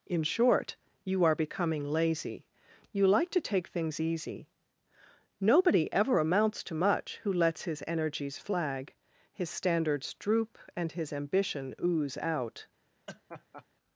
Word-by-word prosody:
"In 170 -3 0
short, 235 +10 +3 0.3
you 190 -2 +1
are 160 -2 +6
becoming 160 -1 -1
lazy. 160 +1 -1 0.4
You 200 -2 +3
like 215 - +4
to 360 - +1
take 190 - -1
things 160 -3 -3
easy. 160 0 -4 0.9
Nobody 240 - +5
ever 230 +6 +4
amounts 205 +8 +2
to 170 - -8
much 185 +6 +1
who 205 - -2
lets 165 -3 +1
his 160 -4 -4
energies 155 -3 -3
flag, 145 -9 -3 0.4
his 175 -3 -5
standards 160 -7 0
droop 225 +2 0 0.2
and 170 -2 -3
his 160 -3 -5
ambition 145 -2 -2
ooze 160 -6 0
out. 130 -8 -3
165 Hz, 130 wpm, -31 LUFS, 155-195 Hz, 0.9 s, are